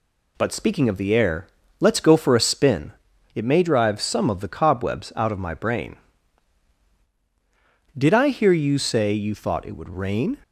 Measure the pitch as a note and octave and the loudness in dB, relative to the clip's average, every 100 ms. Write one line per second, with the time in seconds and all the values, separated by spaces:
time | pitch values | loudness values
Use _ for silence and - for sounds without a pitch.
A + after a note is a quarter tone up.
0 | _ _ _ _ G#2 - A3+ - B2 F#2+ | _ _ _ _ -4 0 -4 0 -2 0
1 | G2 A2+ G2+ D#2+ - _ _ _ F#3 - | 0 2 2 -2 -10 _ _ _ 0 2
2 | D#3+ D#3+ - A#2+ - - C#3 F2 D2+ - | 4 4 4 2 2 2 2 2 -6 -18
3 | _ _ _ - A2+ D#3+ E3+ C3+ A2+ G#2 | _ _ _ -8 0 0 2 2 2 0
4 | - A#3+ E3 F#2 - - D#3 B2 E2 B1 | -4 -2 -2 -2 -8 0 2 2 -2 -6
5 | - - A2 G2 F2+ D#2+ G#2+ A#2 A#1 - | -10 -4 -4 -4 -8 -6 -4 -4 -6 -16
6 | _ _ _ _ _ _ _ _ _ _ | _ _ _ _ _ _ _ _ _ _
7 | _ _ _ _ _ _ _ _ _ B2+ | _ _ _ _ _ _ _ _ _ 0
8 | C#3+ G#3+ C#4+ A#3+ G3+ E3+ C#3+ C#3 - A#2 | 2 4 2 2 2 2 2 0 0 0
9 | G#2 G#2+ G#2 G2+ G2+ D#2+ - F2+ D#2+ F2 | 0 0 -4 -6 -4 -4 -6 -14 -12 -8
10 | F#2+ G#2 F3 C#4+ _ | -4 -2 -4 -6 _